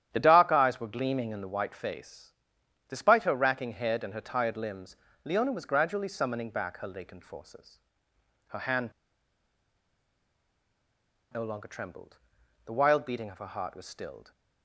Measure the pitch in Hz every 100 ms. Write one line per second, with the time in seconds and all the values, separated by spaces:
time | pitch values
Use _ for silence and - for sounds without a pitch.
0 | _ - 156 170 170 151 131 120 113 117
1 | 131 135 113 107 95 101 104 - 110 85
2 | - - - _ _ _ _ _ _ 131
3 | - 226 190 131 131 131 120 107 120 117
4 | 101 107 - 127 117 107 110 95 90 -
5 | _ _ 143 190 262 214 - 139 165 202
6 | 196 - 131 120 113 110 90 - 104 95
7 | 87 92 - 71 - - - - _ _
8 | _ _ _ _ _ 101 131 127 117 _
9 | _ _ _ _ _ _ _ _ _ _
10 | _ _ _ _ _ _ _ _ _ _
11 | _ _ _ 117 113 107 - - 95 -
12 | - - _ _ _ _ - 117 143 151
13 | 127 120 107 92 101 104 92 - - -
14 | 87 60 52 _ _ _